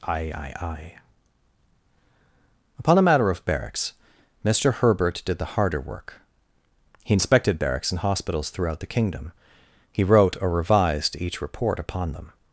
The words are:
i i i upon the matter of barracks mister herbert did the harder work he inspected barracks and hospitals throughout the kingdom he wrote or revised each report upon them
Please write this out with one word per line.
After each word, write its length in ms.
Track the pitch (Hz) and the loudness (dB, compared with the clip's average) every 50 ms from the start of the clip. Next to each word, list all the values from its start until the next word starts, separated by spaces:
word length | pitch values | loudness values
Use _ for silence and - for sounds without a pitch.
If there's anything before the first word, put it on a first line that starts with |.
| - | -4
i 480 | - 85 80 80 80 - - 73 - | -4 -4 -4 -4 -6 -6 -8 -10 -10
i 140 | - - 87 | -10 -8 -8
i 140 | 85 82 71 80 82 - - _ _ _ _ _ _ _ _ _ _ _ _ _ _ _ _ _ _ _ _ _ _ _ _ _ _ _ _ _ _ _ _ _ _ _ - | -8 -8 -10 -12 -16 -20 -20 _ _ _ _ _ _ _ _ _ _ _ _ _ _ _ _ _ _ _ _ _ _ _ _ _ _ _ _ _ _ _ _ _ _ _ -2
upon 160 | - 156 170 | 2 4 4
the 80 | 190 190 | 6 6
matter 260 | 180 156 135 117 98 | 6 4 4 4 2
of 160 | 87 - _ | 0 0 _
barracks 480 | - 80 65 57 - - - - - - _ _ _ _ _ _ _ _ _ - | -2 -2 -2 -4 -8 -8 -8 -8 -8 -10 _ _ _ _ _ _ _ _ _ 0
mister 280 | 107 110 - - 143 | 0 0 2 2 0
herbert 500 | 120 - - 117 104 90 90 87 87 - - | 2 4 2 2 4 4 0 -2 -2 -4 -4
did 120 | - 87 | -4 -4
the 160 | - - - - | -4 -4 -4 -2
harder 260 | - 104 90 80 71 | 0 0 0 0 -4
work 420 | 65 - - - _ - - - _ _ _ _ _ _ _ _ _ _ _ _ _ _ _ _ _ | -6 -8 -12 -14 _ -18 -20 -20 _ _ _ _ _ _ _ _ _ _ _ _ _ _ _ _ _
he 100 | - 107 | 2 2
inspected 460 | 98 - - 135 123 - 107 87 78 | 2 4 4 2 4 4 2 0 0
barracks 320 | 76 67 64 67 - - | -2 -2 -2 -2 -4 -4
and 80 | 95 85 | -4 -2
hospitals 500 | - 101 98 - - - 87 78 76 - | -2 -2 -2 -2 -4 -4 -4 -4 -6 -6
throughout 320 | - - 90 82 80 - | -6 -4 -4 -4 -4 -6
the 80 | - | -10
kingdom 460 | - - 120 113 98 80 71 71 80 - _ _ _ _ _ _ _ _ _ _ _ | -6 -2 -2 -2 -2 -2 -8 -12 -14 -16 _ _ _ _ _ _ _ _ _ _ _
he 140 | _ - 98 | _ -2 4
wrote 320 | 92 110 107 101 90 - - | 6 8 8 6 6 2 -2
or 100 | 95 90 | -2 0
revised 680 | 85 85 82 - 107 101 92 82 76 73 71 - - | 0 0 2 4 4 4 4 2 0 -2 -4 -6 -6
each 240 | 78 87 87 - - | -4 -6 -6 -6 -6
report 400 | - - - - 120 107 92 - | -8 -10 -6 -4 -4 -2 -2 -4
upon 320 | 87 - - 92 90 80 76 | -6 -8 -6 -4 -4 -4 -6
them 180 | 82 82 - _ _ _ _ | -8 -14 -16 _ _ _ _